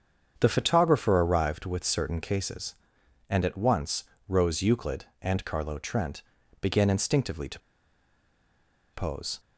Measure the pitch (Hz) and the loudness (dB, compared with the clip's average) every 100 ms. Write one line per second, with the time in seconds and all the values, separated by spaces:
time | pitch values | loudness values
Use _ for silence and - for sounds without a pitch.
0 | _ _ _ _ 120 - - 170 170 143 | _ _ _ _ 2 2 2 4 6 4
1 | - 92 85 87 78 78 92 90 - - | 4 4 4 2 2 -4 -6 -4 -4 -4
2 | 71 82 - 98 - - - - _ _ | -2 -4 -2 -4 -4 -10 -12 -14 _ _
3 | _ _ _ 98 90 95 117 101 71 - | _ _ _ 0 0 0 2 2 -2 -8
4 | - _ - 95 85 80 98 120 73 67 | -10 _ 0 2 2 2 2 2 0 -6
5 | - _ 95 95 - 80 76 73 - 120 | -10 _ -4 -4 -2 -4 -4 -6 -4 -4
6 | 78 - _ _ _ _ 98 107 101 95 | -4 -8 _ _ _ _ -2 2 2 2
7 | - 147 - 80 69 - _ _ _ _ | 2 0 0 -8 -10 -12 _ _ _ _
8 | _ _ _ _ _ _ _ _ _ - | _ _ _ _ _ _ _ _ _ -6
9 | 87 69 - - _ | -6 -4 -8 -12 _